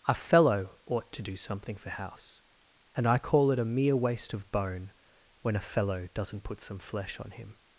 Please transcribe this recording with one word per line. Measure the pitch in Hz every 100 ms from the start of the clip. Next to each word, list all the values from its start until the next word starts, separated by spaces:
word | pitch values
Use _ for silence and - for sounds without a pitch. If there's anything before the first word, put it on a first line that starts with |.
| -
A |
fellow | 123 - 170 151 101 95 -
ought | - 120 -
to | -
do | 95 101
something | - 101 - 104
for | 95
house, | - 95 - - - - - - - _
and | - 117
I | 123
call | - 151 139
it | 127
a |
mere | 113 120 139 135
waste | 120 117 -
of | 107 92
bone | 104 95 92 95 - - - _ _
when | 117 104
a |
fellow | - - 101 92 90
doesn't | - 98 101
put | - 104
some | - 98
flesh | - 104 95 -
on | 104
him." | 104 104 101 _